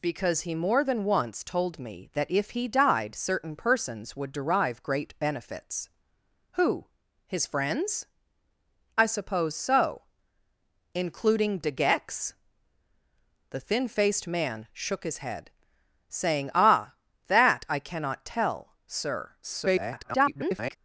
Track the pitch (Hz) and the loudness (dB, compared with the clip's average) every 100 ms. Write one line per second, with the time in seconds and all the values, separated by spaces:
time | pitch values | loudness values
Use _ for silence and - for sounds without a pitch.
0 | 170 165 185 165 175 165 175 247 269 240 | -2 0 0 0 -2 -2 2 2 2 0
1 | 202 190 120 107 - 180 180 160 120 90 | 2 2 0 -8 -4 -2 -2 -4 -10 -10
2 | 95 - 147 185 202 240 240 254 277 123 | -6 -4 0 0 0 -4 0 4 4 2
3 | 107 - - 190 160 151 - 247 - 110 | -2 -6 -4 -4 -4 -4 0 0 0 -8
4 | 110 - 139 143 139 190 147 117 - 139 | -10 -8 -6 -4 0 2 0 -2 -2 -2
5 | 107 - 151 139 - 98 _ - - _ | -2 -2 -2 -2 -8 -12 _ -10 -10 _
6 | _ _ _ _ _ - 339 135 - _ | _ _ _ _ _ 0 2 0 -6 _
7 | _ _ _ 165 - 143 139 214 415 - | _ _ _ -6 -2 -2 0 -2 -2 -4
8 | - _ _ _ _ _ _ _ _ - | -10 _ _ _ _ _ _ _ _ 2
9 | 220 - - 185 160 - - 262 135 73 | 2 0 -2 0 0 -2 2 4 4 -2
10 | _ _ _ _ _ _ _ _ _ 180 | _ _ _ _ _ _ _ _ _ -4
11 | 180 - 226 220 214 190 151 135 143 302 | -4 0 2 4 2 0 -2 2 2 2
12 | - - - _ _ _ _ _ _ _ | -2 -8 -8 _ _ _ _ _ _ _
13 | _ _ _ _ _ 135 - 233 247 - | _ _ _ _ _ -10 -2 0 0 2
14 | 208 202 - 175 147 110 110 - - 196 | 2 2 -2 -2 -2 -4 -10 -10 -6 -4
15 | 170 - 131 101 - _ _ _ _ _ | -4 -6 -6 -8 -10 _ _ _ _ _
16 | _ - 180 151 139 175 214 151 104 _ | _ -4 0 0 0 6 6 6 2 _
17 | _ _ _ 202 247 123 - 147 - 170 | _ _ _ 6 6 4 -2 -4 -4 -4
18 | 143 131 - 233 190 95 - _ _ - | -4 -4 -6 -2 0 -2 -10 _ _ -6
19 | 151 110 - _ - - 196 185 - - | -4 -4 -8 _ -12 -4 0 0 -2 -8
20 | - 254 277 139 302 - 123 - | -4 0 0 0 -6 -4 -6 -8